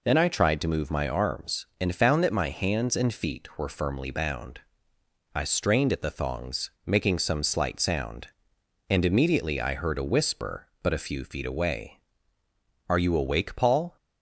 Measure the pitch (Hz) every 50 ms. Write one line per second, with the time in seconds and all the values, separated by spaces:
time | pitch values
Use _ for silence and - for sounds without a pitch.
0 | _ 107 131 156 170 175 - - 92 78 78 78 - 82 80 78 73 69 76 73
1 | 73 65 67 87 104 87 60 - - - - - - _ _ _ 92 90 - -
2 | 120 123 143 160 175 - 107 101 82 71 - - 98 95 104 110 120 127 - 98
3 | 123 123 113 - - 80 64 - - - - - 76 71 - - 76 71 69 67
4 | 67 67 65 - 80 76 69 60 57 62 65 - _ _ _ _ _ _ _ _
5 | _ _ _ _ _ _ _ - 73 - - - - 101 107 127 143 131 95 -
6 | - 76 - - 73 65 62 58 62 65 64 - - - _ _ _ - 101 104
7 | - 107 90 82 - - 82 76 73 - - 80 71 64 - - - - 87 71
8 | 64 55 57 58 - - _ _ _ _ _ _ _ _ _ _ _ _ 98 92
9 | 87 87 90 113 151 170 170 - - 78 73 64 58 67 69 73 85 80 76 71
10 | 69 71 98 147 156 - - _ - 50 50 - - _ _ _ - 87 80 76
11 | - - 71 67 67 - - 69 62 64 65 73 87 85 67 55 53 - - _
12 | _ _ _ _ _ _ _ _ _ _ _ _ _ _ _ _ _ - 87 90
13 | 87 87 85 78 69 65 71 80 - - - - - 120 127 151 170 175 _ _
14 | _ _ _ _